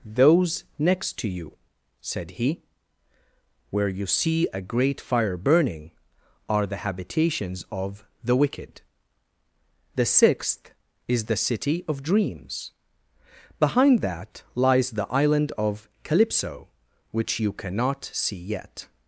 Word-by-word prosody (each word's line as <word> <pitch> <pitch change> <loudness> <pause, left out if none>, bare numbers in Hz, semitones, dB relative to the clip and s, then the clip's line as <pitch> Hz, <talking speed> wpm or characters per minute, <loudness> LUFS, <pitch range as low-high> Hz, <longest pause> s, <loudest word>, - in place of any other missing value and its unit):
"Those 155 +10 +5
next 180 +5 +1
to 115 - -2
you," 90 -5 -8 0.4
said 85 +1 -6
he, 130 - -2 1.1
"where 100 0 0
you 95 +1 -5
see 165 - +2
a 95 - -4
great 125 +8 0
fire 110 -7 0
burning, 95 - +2 0.6
are 105 -1 +1
the 100 0 -6
habitations 95 - -2
of 100 +2 -6 0.2
the 125 +2 +3
wicked; 145 +1 -1 1.1
the - - +2
sixth - - +4 0.4
is 120 -3 0
the 110 -1 0
city 145 - 0
of 140 -3 -3
dreams; 200 +9 -1 0.9
behind 255 -1 +5
that 90 +3 -6
lies 130 0 +3
the 110 - -3
island 150 +3 +2
of 105 0 -2 0.2
Calypso, - - +1 0.4
which 115 0 -1
you 105 -3 0
cannot 120 +9 -3
see 100 - -1
yet. 95 +5 -8
115 Hz, 120 wpm, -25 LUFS, 100-145 Hz, 1.1 s, Those